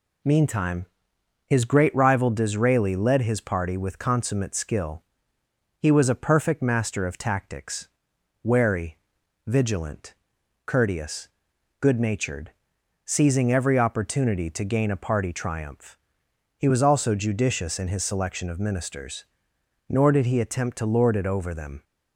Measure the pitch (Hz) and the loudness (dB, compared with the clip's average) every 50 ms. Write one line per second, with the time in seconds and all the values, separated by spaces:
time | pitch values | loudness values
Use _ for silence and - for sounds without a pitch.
0 | _ _ _ _ _ 139 147 160 151 - - 104 92 90 87 87 90 _ _ _ | _ _ _ _ _ 2 4 4 4 2 0 -2 -2 -2 -4 -6 -8 _ _ _
1 | _ _ _ _ _ _ _ _ _ _ 143 131 117 117 135 143 151 143 - 127 | _ _ _ _ _ _ _ _ _ _ 0 0 2 4 4 4 4 4 4 4
2 | 135 131 135 123 127 123 110 107 113 107 104 104 117 123 127 123 104 95 92 92 | 4 4 4 4 2 0 0 0 0 -2 0 2 2 4 4 4 2 0 0 0
3 | 104 120 135 139 120 110 110 101 _ - 101 92 90 90 92 95 95 95 - _ | 2 2 2 2 2 0 -4 -4 _ -4 -4 -2 -2 -2 -4 -4 -4 -6 -8 _
4 | - 127 123 123 - - 104 101 95 - - - - - 117 104 87 78 78 80 | -2 -2 0 0 -2 -4 -4 -4 -4 -4 -6 -10 -6 -4 -2 -2 -2 -4 -8 -12
5 | _ _ _ _ _ _ _ _ _ _ _ _ _ _ _ _ - 156 147 147 | _ _ _ _ _ _ _ _ _ _ _ _ _ _ _ _ 2 4 4 6
6 | 139 127 120 - - - 156 156 - 170 151 - 131 120 120 117 107 - - 101 | 4 2 0 -2 2 2 2 2 4 0 -2 0 0 0 0 0 -2 -2 -4 -4
7 | 92 90 - _ - 120 101 95 _ _ - 69 - - - - - _ _ _ | -4 -4 -4 _ -4 -4 -4 -4 _ _ -14 -14 -12 -12 -12 -12 -12 _ _ _
8 | _ _ _ _ _ _ _ _ - 110 120 123 120 110 98 87 85 80 - _ | _ _ _ _ _ _ _ _ -2 0 2 4 4 2 2 0 -4 -8 -10 _
9 | _ _ _ _ _ _ _ _ _ 107 110 135 127 110 110 87 80 76 65 - | _ _ _ _ _ _ _ _ _ -2 0 0 0 0 -2 -4 -4 -8 -10 -12
10 | - - _ _ _ _ _ _ _ _ _ _ _ - - 131 117 98 92 80 | -18 -20 _ _ _ _ _ _ _ _ _ _ _ -2 0 0 2 2 0 -6
11 | 76 73 - - - _ _ _ _ _ _ _ _ _ _ _ - 139 127 113 | -6 -10 -12 -12 -14 _ _ _ _ _ _ _ _ _ _ _ 2 2 2 4
12 | 117 110 107 - - - 71 69 80 - _ _ _ _ _ _ _ _ _ _ | 0 -2 -2 -4 -6 -10 -10 -12 -14 -16 _ _ _ _ _ _ _ _ _ _
13 | _ - - - 151 147 127 135 127 120 123 131 123 139 135 127 117 113 _ 113 | _ -6 0 4 4 4 4 4 2 4 2 2 2 2 2 4 2 2 _ -2
14 | 101 - - 143 131 120 101 90 85 80 - - 107 101 117 110 110 104 101 87 | -4 -2 -2 0 0 0 0 0 -4 -6 -4 -6 -4 -2 0 0 0 0 -2 -4
15 | - - 110 104 95 87 82 - - 92 80 80 76 71 65 _ - - - _ | -2 -2 0 0 0 -2 -6 -6 -6 -6 -6 -6 -8 -12 -14 _ -20 -20 -20 _
16 | _ _ _ _ _ _ _ _ _ _ _ _ - 139 131 117 139 143 147 135 | _ _ _ _ _ _ _ _ _ _ _ _ 0 2 2 4 4 4 4 2
17 | - 120 107 98 98 107 101 101 127 131 - - 90 80 - - 95 90 98 92 | 2 -2 -2 0 -2 -4 -2 0 0 -2 0 -4 -6 -6 -6 -6 -4 -4 -4 -4
18 | - - 101 95 95 92 - - 90 87 85 87 104 107 101 90 80 - - 71 | -4 -4 -4 -4 -4 -4 -6 -8 -8 -8 -6 -4 -4 -4 -4 -4 -6 -8 -12 -12
19 | 67 67 - - - _ _ _ _ _ _ _ _ _ _ _ _ _ - 131 | -12 -12 -14 -16 -18 _ _ _ _ _ _ _ _ _ _ _ _ _ 0 2
20 | 139 147 143 143 123 120 127 123 110 - - 131 123 123 - - 117 110 110 120 | 4 4 4 4 2 2 0 0 -2 -2 -4 -4 -4 -4 -4 -4 -2 0 2 4
21 | 120 120 110 104 90 95 98 98 85 87 85 80 76 71 69 69 _ _ _ _ | 4 4 2 0 -2 -2 -2 -2 -4 -6 -8 -8 -10 -12 -12 -14 _ _ _ _
22 | _ _ _ | _ _ _